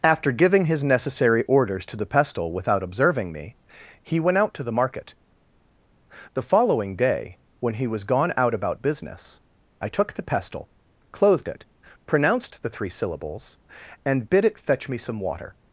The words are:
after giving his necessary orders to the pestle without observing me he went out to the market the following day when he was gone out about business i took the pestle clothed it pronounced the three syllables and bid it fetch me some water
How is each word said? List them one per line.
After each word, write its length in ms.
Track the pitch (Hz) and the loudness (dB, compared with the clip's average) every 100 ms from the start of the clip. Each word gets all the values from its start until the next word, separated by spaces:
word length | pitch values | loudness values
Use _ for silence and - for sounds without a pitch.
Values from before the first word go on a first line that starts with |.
after 280 | 165 156 143 | 4 4 0
giving 340 | 120 175 196 | 4 4 6
his 180 | 160 156 | 4 0
necessary 600 | 139 127 139 - 123 113 | 2 2 2 2 4 4
orders 420 | - 135 110 95 | 4 4 4 -2
to 120 | - 107 | -6 -8
the 100 | 101 | 0
pestle 460 | 143 147 - 82 | 2 2 -2 -4
without 280 | 87 92 98 | -2 0 0
observing 500 | 92 95 156 139 92 | -2 0 0 0 -6
me 240 | 78 76 - _ - - - | -8 -12 -16 _ -20 -20 -20
he 180 | - 165 | -4 0
went 200 | 165 190 | 2 2
out 160 | 214 | 0
to 80 | - | -2
the 80 | 120 | -4
market 420 | 113 127 - - - _ _ _ _ _ _ _ _ _ - - | 0 -2 -4 -14 -20 _ _ _ _ _ _ _ _ _ -20 -8
the 80 | - | -8
following 540 | - 202 240 135 98 | 2 2 4 2 -2
day 420 | 95 127 78 57 - _ _ | 0 0 0 -6 -16 _ _
when 160 | 120 | -4
he 100 | 110 | -2
was 180 | 127 110 | -4 -4
gone 300 | 101 131 170 | 0 0 2
out 200 | - 123 | 2 0
about 260 | 110 95 - | 0 -2 -2
business 600 | 139 151 - - - - _ _ _ _ | -2 -4 -10 -14 -18 -20 _ _ _ _
i 100 | 107 | -6
took 260 | - 202 | -2 -2
the 100 | - | -4
pestle 480 | - 110 - - - _ _ _ _ | -4 -4 -4 -12 -14 _ _ _ _
clothed 380 | - 202 175 - | 2 4 4 -2
it 160 | - - _ - - - | -12 -20 _ -20 -20 -2
pronounced 560 | 151 147 247 - - | 2 2 0 -4 -10
the 60 | 117 | -10
three 200 | - 98 | -6 -8
syllables 680 | - 101 76 76 98 - - _ - - - | -4 -6 -6 -10 -12 -14 -20 _ -20 -20 -6
and 240 | 143 135 110 | -2 -2 2
bid 160 | 190 | 2
it 120 | 214 - | 2 -2
fetch 300 | - 135 - | -2 -2 -2
me 100 | 120 | -8
some 220 | - 110 | -6 -6
water 380 | 92 78 - - _ | -6 -6 -12 -16 _